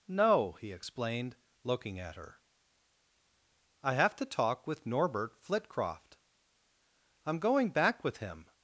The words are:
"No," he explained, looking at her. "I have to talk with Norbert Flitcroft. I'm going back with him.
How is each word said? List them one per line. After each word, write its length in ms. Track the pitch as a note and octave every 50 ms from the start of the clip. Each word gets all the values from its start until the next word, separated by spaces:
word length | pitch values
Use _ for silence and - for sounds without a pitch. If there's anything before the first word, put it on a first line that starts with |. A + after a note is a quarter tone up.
| _
"No," 460 | - F#3 G3 G#3+ A3+ G#3 D#3 A2 F#2 E2
he 180 | - - G#2
explained, 640 | F#2+ F2+ - - _ - A#2+ A2+ A#2 A#2+ B2 B2+ A#2+ _ _ _ _ _ _
looking 360 | B2 B2+ A#2+ - A2 F#2+ F#2
at 160 | F2+ E2+ D#2
her. 280 | F#2 D#2 C#2+ - _ _ _ _ _ _ _ _ _ _ _ _ _ _ _ _ _ _ _ _ _ _ _ _ _ _ _ _ _
"I 120 | - C3+ C3
have 220 | C3 E3 G#3 -
to 80 | - C4+
talk 400 | C4 - - A#2+ A2 B2 - -
with 200 | D#3+ D#3 - -
Norbert 540 | A2+ A#2+ C3+ E3+ F3 B2 G#2 A2 A2+ _ _
Flitcroft. 800 | - - F#3+ G#3+ A3 _ - - G#2+ E2+ E2 - _ _ - _ _ _ _ _ _ _ _ _ _ _ _ _ _ _ _ _ _ _ _ _ _
I'm 140 | D3+ D#3+ E3
going 300 | F3 A3 C4 C#4 B3+ G3
back 340 | - D3+ D#3+ G#3+ B3 - -
with 140 | C#3 -
him. 320 | - A2 F#2+ E2 D#2+ E2 _ _ _